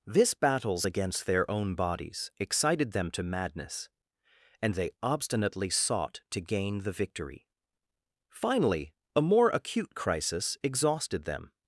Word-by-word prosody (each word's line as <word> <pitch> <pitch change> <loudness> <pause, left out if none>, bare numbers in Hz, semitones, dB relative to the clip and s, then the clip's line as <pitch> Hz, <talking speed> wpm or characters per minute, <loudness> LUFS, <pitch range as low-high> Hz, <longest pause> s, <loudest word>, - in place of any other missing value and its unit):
This 240 - +5
battles 130 - +1
against 95 -1 -1
their 90 -1 +2
own 105 -3 -2
bodies 85 -1 -3
excited 150 -7 +2
them 90 -4 -1
to 95 - -3
madness, 90 0 -5 0.7
and 110 -3 +1
they 95 - -2
obstinately 115 -8 0
sought 85 - +1
to - - -2
gain 100 +2 -2
the 100 0 -5
victory. - - -6 0.8
Finally, 75 0 +1 0.2
a 150 - +6
more 220 +9 +7
acute 225 -3 -2
crisis - - -1
exhausted 145 +2 +1
them. - - -7
100 Hz, 130 wpm, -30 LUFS, 95-145 Hz, 0.8 s, more